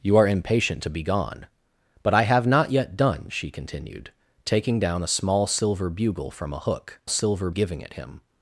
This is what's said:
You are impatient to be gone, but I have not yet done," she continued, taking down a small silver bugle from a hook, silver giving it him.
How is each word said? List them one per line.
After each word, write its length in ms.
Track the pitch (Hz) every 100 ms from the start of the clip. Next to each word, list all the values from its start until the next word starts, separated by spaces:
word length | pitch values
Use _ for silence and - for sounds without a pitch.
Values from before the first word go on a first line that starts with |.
You 160 | 98 104
are 100 | 101
impatient 540 | 98 - 113 - 73
to 60 | -
be 140 | 78
gone, 440 | 80 98 65 - - _ _ _ _ _
but 100 | 104
I 100 | 104
have 240 | 110 123 120
not 240 | 135 -
yet 260 | 135 123 98
done," 300 | 135 76 -
she 220 | - 71
continued, 600 | - - 73 62 50 - _ _ _
taking 340 | - 107 123 117
down 240 | 95 87
a 40 | 85
small 400 | - 95 101 101
silver 420 | - 107 95 90
bugle 420 | 85 113 85 67
from 220 | - 76
a 60 | 69
hook, 400 | - 85 - - -
silver 420 | - 107 95 92
giving 260 | 87 98 78
it 140 | -
him. 300 | - 64 60 _ _